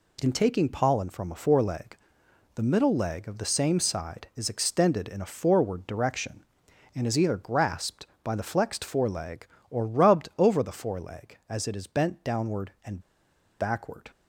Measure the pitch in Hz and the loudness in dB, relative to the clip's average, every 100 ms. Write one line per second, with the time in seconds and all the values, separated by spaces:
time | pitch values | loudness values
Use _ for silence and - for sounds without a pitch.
0 | _ - 131 127 220 240 143 - 131 127 | _ -2 -2 2 2 2 0 2 2 2
1 | 92 - 90 82 - 143 107 80 - - | -2 -6 -8 -4 4 4 4 -4 -10 -20
2 | _ _ _ _ _ - 113 190 277 151 | _ _ _ _ _ -4 0 2 2 2
3 | 92 82 107 104 110 - 147 180 - 101 | -2 -4 -10 -8 -4 0 2 2 0 -2
4 | 82 - - - 117 113 - - 175 117 | -6 -12 -14 -6 -6 -2 -2 4 4 2
5 | 90 101 95 - 160 190 113 90 92 104 | -4 -8 -10 -2 4 4 4 -4 -6 -2
6 | 127 - - - _ _ _ _ _ 135 | -2 -2 -10 -12 _ _ _ _ _ -4
7 | 120 123 175 101 - 131 143 82 - _ | 0 2 2 0 -2 0 0 -2 -8 _
8 | - _ - 107 - 175 226 - - 135 | -20 _ -4 -4 -2 -2 -2 -4 -4 0
9 | 120 87 82 85 - _ _ 127 113 117 | 0 -2 -8 -12 -16 _ _ -4 -2 6
10 | 185 185 - - 202 180 98 - 113 95 | 6 6 2 4 4 4 -2 -4 -6 -6
11 | 85 82 - - _ 110 117 101 92 143 | -8 -14 -18 -20 _ -6 -4 -6 -4 0
12 | 165 180 - 117 113 104 98 _ - 98 | -2 -2 -4 -2 -2 -4 -6 _ -12 -12
13 | - _ _ _ _ _ 104 117 - - | -12 _ _ _ _ _ -4 -2 -6 -16
14 | - _ | -20 _